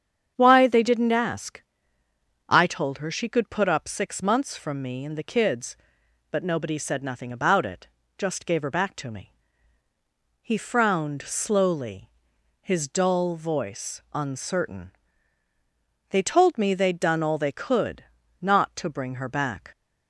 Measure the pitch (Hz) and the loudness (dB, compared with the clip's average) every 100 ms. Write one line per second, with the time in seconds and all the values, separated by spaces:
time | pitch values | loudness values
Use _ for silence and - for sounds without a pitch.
0 | _ _ _ - 247 262 262 233 226 233 | _ _ _ 4 8 8 8 4 4 2
1 | 233 233 220 98 - - _ _ _ _ | 2 2 0 -6 -10 -18 _ _ _ _
2 | _ _ _ _ - 160 175 - 139 135 | _ _ _ _ 4 6 6 0 -4 -4
3 | 156 - 233 247 - - 190 156 - - | -8 -6 0 0 0 -2 2 2 -2 -6
4 | 202 - 190 240 277 - 156 139 131 127 | -6 -2 0 0 0 -10 -8 -6 -6 -6
5 | 143 151 - - 214 120 - - _ _ | -6 -8 -2 0 0 -2 -8 -16 _ _
6 | _ _ _ 156 175 165 156 151 - 139 | _ _ _ -4 -2 -2 -2 -6 -4 -6
7 | 135 123 123 120 151 190 113 90 - _ | -6 -8 -10 -2 2 2 0 -8 -18 _
8 | _ - 196 - - 165 143 170 190 - | _ -6 -6 -6 -2 -2 0 -2 -4 -6
9 | 127 104 - _ _ _ _ _ _ _ | -12 -12 -16 _ _ _ _ _ _ _
10 | _ _ _ _ - 220 - 240 220 180 | _ _ _ _ -6 -6 -2 0 2 2
11 | 151 143 - - - 202 185 160 117 98 | -2 -6 -8 -8 0 2 2 0 -6 -10
12 | - _ _ _ _ _ - 180 143 - | -18 _ _ _ _ _ -4 -4 -2 0
13 | 185 180 180 170 160 151 101 - - - | 2 2 -2 -4 -2 -2 -4 -8 -14 -14
14 | _ 143 143 131 - 185 - 98 92 _ | _ -6 -6 -6 -4 -4 -4 -8 -14 _
15 | _ _ _ _ _ _ _ _ _ _ | _ _ _ _ _ _ _ _ _ _
16 | _ 196 190 339 370 262 202 190 190 175 | _ -2 2 4 4 4 0 2 0 2
17 | 170 160 156 156 147 - - 240 123 - | 0 2 0 0 -2 -4 -2 0 0 -6
18 | - _ _ _ 185 202 - - 175 143 | -18 _ _ _ 2 2 2 -4 -8 -6
19 | 127 127 135 143 135 95 - _ _ _ | -6 -6 -4 -2 -4 -6 -14 _ _ _